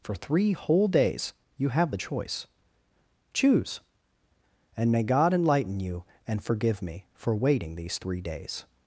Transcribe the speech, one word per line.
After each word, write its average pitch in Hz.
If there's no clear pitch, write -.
for 104
three 196
whole 180
days 147
you 135
have 147
the 104
choice. -
Choose! -
and 117
may 117
God 139
enlighten 143
you 90
and 107
forgive 113
me 87
for 113
waiting 104
these 85
three 92
days. 80